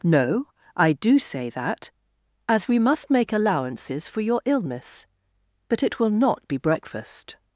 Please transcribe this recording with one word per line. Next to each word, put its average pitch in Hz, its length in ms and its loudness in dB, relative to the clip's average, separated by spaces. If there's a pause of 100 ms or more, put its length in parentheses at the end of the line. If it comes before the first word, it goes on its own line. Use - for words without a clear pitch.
"No, 160 440 2 (280)
I 160 180 4
do 233 260 4
say 127 300 -6
that, - 420 -6 (580)
as 220 180 2
we 240 120 4
must 254 300 2
make 247 220 2
allowances 151 760 -2
for - 140 -6
your 226 240 -2
illness; 180 600 -2 (640)
but 233 140 0
it - 160 -2
will 220 100 2
not 214 380 0
be 139 100 -4
breakfast." - 760 -6 (200)